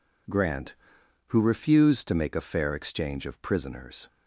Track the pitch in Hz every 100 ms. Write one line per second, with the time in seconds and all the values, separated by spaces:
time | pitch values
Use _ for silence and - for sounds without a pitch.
0 | _ _ - 101 90 67 67 - _ _
1 | _ _ _ 117 110 110 - 151 151 135
2 | - 87 76 82 - 87 73 73 - -
3 | 76 69 69 - - 95 67 64 62 -
4 | - _